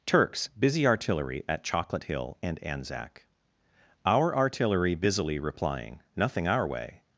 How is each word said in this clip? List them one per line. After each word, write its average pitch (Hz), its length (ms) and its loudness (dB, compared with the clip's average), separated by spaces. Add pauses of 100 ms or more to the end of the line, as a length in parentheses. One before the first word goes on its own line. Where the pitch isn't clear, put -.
Turks - 440 2 (100)
busy 139 260 2
artillery 80 600 2
at 78 160 -2
Chocolate 87 420 -2
Hill 64 360 -4
and 87 220 -4
Anzac. 69 640 -8 (800)
Our 135 300 4
artillery 104 600 2
busily 85 440 0
replying. 69 640 -4 (140)
Nothing 92 320 0
our 104 200 0
way. 60 360 -8 (140)